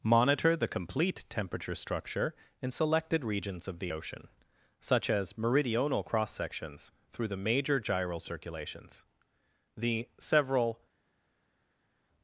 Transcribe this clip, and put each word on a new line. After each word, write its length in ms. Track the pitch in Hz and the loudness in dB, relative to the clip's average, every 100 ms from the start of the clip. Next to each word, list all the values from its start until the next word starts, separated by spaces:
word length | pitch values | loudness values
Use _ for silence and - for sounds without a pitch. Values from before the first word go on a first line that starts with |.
Monitor 520 | 117 117 127 143 165 | 6 6 6 4 4
the 120 | 165 123 | 2 0
complete 580 | 104 87 131 185 - - | -2 -2 0 -2 -2 -6
temperature 460 | - 95 92 - | -4 -4 -4 -6
structure 580 | 87 - 85 - 98 131 - - _ | -6 -2 -4 -2 -2 -2 -4 -20 _
in 120 | 127 | -6
selected 520 | - 156 160 - 160 | 0 2 2 0 -2
regions 440 | 123 101 98 92 - | 0 -2 -2 -6 -8
of 100 | 87 | -6
the 160 | 90 | -4
ocean, 380 | 80 - - - _ _ _ _ _ | -4 -6 -12 -16 _ _ _ _ _
such 300 | - 120 - | 2 2 4
as 260 | 104 95 - | 2 0 -2
meridional 680 | 117 135 135 110 143 120 | 2 2 2 0 2 0
cross 260 | - 110 110 | 0 0 0
sections 600 | - 82 - 80 73 - _ _ | -2 -4 -6 -8 -10 -16 _ _
through 160 | - 110 | -4 -2
the 100 | 98 | 0
major 440 | 101 127 139 139 | 0 0 0 -2
gyral 420 | 107 92 90 85 | 0 0 0 -4
circulations. 840 | - - 87 82 76 - - - _ _ _ _ _ _ _ - | -6 -8 -8 -8 -8 -10 -16 -18 _ _ _ _ _ _ _ -4
The 320 | 117 113 117 - | 0 0 -4 -6
several 600 | - 156 131 131 117 113 _ _ _ _ _ _ _ _ _ _ _ _ _ _ | 2 4 4 2 2 -2 _ _ _ _ _ _ _ _ _ _ _ _ _ _